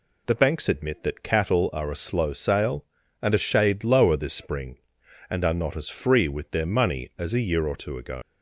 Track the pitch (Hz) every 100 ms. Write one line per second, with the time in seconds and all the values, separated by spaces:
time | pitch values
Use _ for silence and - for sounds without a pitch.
0 | _ _ - 113 135 160 - 76 76 76
1 | 78 - - 110 95 90 92 76 76 73
2 | - 87 78 69 - 101 110 143 _ _
3 | _ _ 110 101 - 113 104 101 113 131
4 | 101 76 71 - - 73 65 64 _ _
5 | _ - - 92 85 85 78 78 - -
6 | 123 127 78 71 - 85 80 113 110 67
7 | 62 - 87 120 107 82 76 69 - 65
8 | 60 64 - _